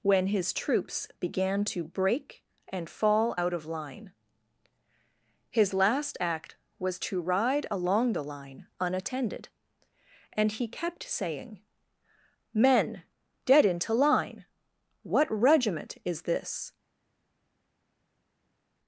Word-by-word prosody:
When 195 -3 +3
his 195 -3 +1
troops - - -1
began 190 +3 -1
to 180 -4 -2
break 190 - -2 0.2
and 175 -3 -6
fall 215 +2 +2
out 175 0 -1
of 160 -3 -5
line, 160 +5 -8 1.4
his 210 -4 +3
last 240 +10 +2
act 165 -2 -3 0.2
was 185 -1 -2
to 185 -2 -2
ride 220 - +1
along 205 +5 +1
the - - -2
line 140 -2 -11
unattended, 185 +7 -3 0.8
and 215 0 +1
he 230 +1 -3
kept 340 +8 -6
saying: 185 - -3 0.9
"Men, 255 +3 +4 0.4
dead 275 +1 +8
into 180 +3 +1
line. 285 +6 +2 0.6
What 305 - +2
regiment 225 - +3
is 175 -2 -3
this?" 170 - -2
195 Hz, 105 wpm, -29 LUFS, 175-230 Hz, 1.4 s, dead